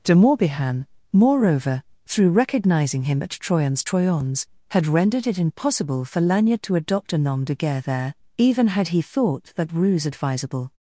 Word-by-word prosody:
De 175 Hz, -, +4 dB
Morbihan, 150 Hz, -, +3 dB, 0.3 s
moreover, 190 Hz, -, +3 dB, 0.2 s
through 190 Hz, -4 st, +3 dB
recognizing 175 Hz, -, +1 dB
him 140 Hz, +1 st, -1 dB
at 185 Hz, -, -7 dB
Troyon's 145 Hz, -7 st, 0 dB
Troyon's, 165 Hz, -8 st, -1 dB, 0.2 s
had 185 Hz, -6 st, +1 dB
rendered 205 Hz, +11 st, +1 dB
it 220 Hz, -6 st, -1 dB
impossible 160 Hz, -, -1 dB
for 170 Hz, +7 st, -4 dB
Lanyard 210 Hz, +6 st, +2 dB
to 185 Hz, -, -1 dB
adopt 195 Hz, +4 st, -3 dB
a 165 Hz, -, +1 dB
nom 135 Hz, -2 st, -1 dB
de 140 Hz, +1 st, -4 dB
guerre 140 Hz, -2 st, -2 dB
there, 130 Hz, +1 st, -4 dB, 0.2 s
even 245 Hz, -1 st, +4 dB
had 200 Hz, -3 st, -1 dB
he 170 Hz, -1 st, 0 dB
thought 200 Hz, -, -3 dB
that 165 Hz, -1 st, -4 dB
ruse 170 Hz, -2 st, +1 dB
advisable. 135 Hz, -2 st, -5 dB
165 Hz, 160 wpm, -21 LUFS, 140-200 Hz, 0.3 s, De